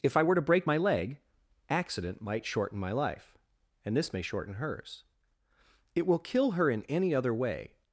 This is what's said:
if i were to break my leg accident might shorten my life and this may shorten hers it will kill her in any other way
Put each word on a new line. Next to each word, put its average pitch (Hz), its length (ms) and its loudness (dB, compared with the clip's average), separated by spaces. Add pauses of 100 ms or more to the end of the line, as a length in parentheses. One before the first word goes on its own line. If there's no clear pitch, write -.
if 139 140 2
i 156 60 6
were 175 120 4
to 175 60 4
break 170 260 2
my 151 120 2
leg 143 420 0 (500)
accident 107 520 -4
might 107 240 -4
shorten 101 340 -2
my 95 140 -2
life 117 440 -4 (480)
and 110 120 0
this 165 160 -2
may 92 100 -4
shorten 98 320 -6
hers - 500 -10 (920)
it 170 120 0
will 175 120 4
kill 254 340 2
her 165 180 4
in 107 140 0
any 175 280 0
other 127 220 2
way 110 440 -4 (140)